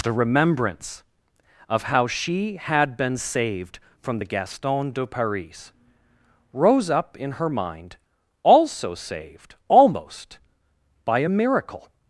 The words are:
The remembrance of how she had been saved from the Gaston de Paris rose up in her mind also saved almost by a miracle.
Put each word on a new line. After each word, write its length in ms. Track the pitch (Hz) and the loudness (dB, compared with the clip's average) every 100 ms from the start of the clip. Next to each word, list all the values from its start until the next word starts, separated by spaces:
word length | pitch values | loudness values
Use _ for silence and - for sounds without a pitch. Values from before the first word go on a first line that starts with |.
The 80 | 117 | -2
remembrance 920 | 113 117 131 170 143 113 80 - - _ _ _ _ _ _ - | 0 2 4 4 2 -2 -4 -14 -16 _ _ _ _ _ _ -4
of 140 | 110 | -2
how 240 | - 135 120 | 2 0 2
she 480 | - - 180 214 | -2 -4 -4 -4
had 420 | 190 - 151 143 120 | -8 -2 2 2 0
been 200 | 131 127 | -4 -2
saved 600 | - 131 117 95 90 - _ _ | -4 -2 -2 -4 -10 -16 _ _
from 200 | - 113 | -6 -6
the 80 | |
Gaston 680 | 98 101 92 - 139 139 139 | -4 -6 -6 -6 -4 -4 -4
de 160 | 123 127 | -6 -6
Paris 680 | 127 113 101 80 - - _ _ _ _ _ _ _ _ | -4 -2 -4 -8 -18 -20 _ _ _ _ _ _ _ _
rose 380 | 127 180 269 180 | 2 4 4 2
up 260 | 151 - - | -2 -2 -10
in 160 | 139 | -10
her 160 | 135 160 | -4 -4
mind 480 | 127 87 80 87 - _ _ _ _ | -2 -4 -8 -18 -20 _ _ _ _
also 500 | 165 269 320 - 98 | 6 6 6 -4 -8
saved 600 | 87 - 82 78 - _ - _ | -8 -10 -12 -12 -20 _ -20 _
almost 680 | 214 269 113 76 - - - _ _ _ _ _ _ | 6 6 2 -10 -20 -20 -20 _ _ _ _ _ _
by 160 | - 117 | -2 0
a 100 | 160 | 2
miracle. 600 | 196 240 247 - - - _ | 0 2 0 -2 -16 -16 _